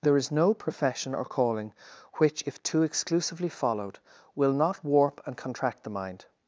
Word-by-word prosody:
There 145 Hz, -2 st, +6 dB
is 140 Hz, -, 0 dB
no 170 Hz, +8 st, +4 dB
profession 135 Hz, -, -2 dB
or -, -, -2 dB
calling 110 Hz, -5 st, -1 dB, 0.4 s
which, 155 Hz, -1 st, +3 dB
if 140 Hz, -, -8 dB
too 160 Hz, 0 st, +2 dB
exclusively 170 Hz, +2 st, 0 dB
followed, 105 Hz, -9 st, -3 dB, 0.3 s
will 140 Hz, -1 st, +3 dB
not 165 Hz, +8 st, +1 dB
warp 145 Hz, -2 st, +3 dB
and -, -, -7 dB
contract 125 Hz, -2 st, -4 dB
the -, -, -9 dB
mind. 95 Hz, -2 st, -8 dB
140 Hz, 165 wpm, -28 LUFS, 120-160 Hz, 0.4 s, There